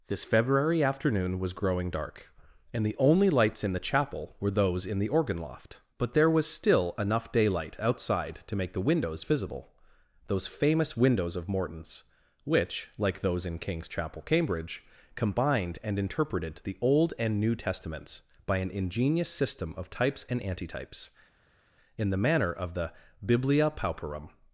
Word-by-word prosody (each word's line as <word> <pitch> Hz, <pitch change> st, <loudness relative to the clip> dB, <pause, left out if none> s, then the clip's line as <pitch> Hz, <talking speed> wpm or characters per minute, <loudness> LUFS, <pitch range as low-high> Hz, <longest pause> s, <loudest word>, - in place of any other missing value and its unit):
This -, -, 0 dB
February 135 Hz, +8 st, +4 dB
afternoon 115 Hz, -10 st, 0 dB
was 95 Hz, -1 st, -3 dB
growing 90 Hz, -2 st, -1 dB
dark, -, -, -8 dB, 0.4 s
and 115 Hz, -2 st, -1 dB
the 105 Hz, -, -1 dB
only 165 Hz, +9 st, +6 dB
lights 110 Hz, -, +3 dB
in 100 Hz, -2 st, 0 dB
the 90 Hz, -, -2 dB
chapel -, -, -1 dB
were 100 Hz, 0 st, 0 dB
those 95 Hz, -3 st, +1 dB
in 100 Hz, +1 st, -3 dB
the 105 Hz, +2 st, 0 dB
organ 155 Hz, -, +1 dB
loft; 85 Hz, -3 st, -12 dB, 0.2 s
but 120 Hz, 0 st, -3 dB
there 155 Hz, +1 st, +7 dB
was 160 Hz, 0 st, +4 dB
still 90 Hz, -, +3 dB
enough 110 Hz, +3 st, -1 dB
daylight 95 Hz, -9 st, +1 dB
outside -, -, +1 dB
to 110 Hz, -, -5 dB
make 95 Hz, -3 st, -3 dB
the 95 Hz, -, -3 dB
windows 85 Hz, -, +1 dB
visible -, -, -2 dB, 0.6 s
those 95 Hz, -1 st, -1 dB
famous 155 Hz, -1 st, +2 dB
windows 115 Hz, -9 st, +3 dB
of 90 Hz, -2 st, -6 dB
Morton's, 90 Hz, -5 st, -4 dB, 0.4 s
which, -, -, +1 dB
like -, -, 0 dB
those 90 Hz, -1 st, 0 dB
in 85 Hz, -2 st, -5 dB
King's 85 Hz, -2 st, -6 dB
Chapel, 80 Hz, -1 st, -6 dB
Cambridge, 145 Hz, -, 0 dB, 0.3 s
combined 115 Hz, -, 0 dB
and 105 Hz, -2 st, -2 dB
interpreted 95 Hz, -, -3 dB
the 95 Hz, -, -7 dB
Old 145 Hz, +7 st, +4 dB
and 110 Hz, -2 st, 0 dB
New 115 Hz, +2 st, +2 dB
Testaments 90 Hz, -8 st, -4 dB, 0.2 s
by 95 Hz, -, +2 dB
an 95 Hz, 0 st, -3 dB
ingenious 120 Hz, -, 0 dB
system 95 Hz, -, 0 dB
of 95 Hz, -1 st, -10 dB
types 135 Hz, +3 st, 0 dB
and 125 Hz, 0 st, -2 dB
antitypes, 90 Hz, -4 st, -5 dB, 0.9 s
in 105 Hz, -3 st, -1 dB
the 95 Hz, -, 0 dB
manner 125 Hz, -, +3 dB
of 90 Hz, -1 st, -7 dB
the 85 Hz, -2 st, -4 dB, 0.3 s
"Biblia 140 Hz, +5 st, +4 dB
Pauperum." 75 Hz, -, -6 dB
100 Hz, 160 wpm, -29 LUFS, 90-135 Hz, 0.9 s, there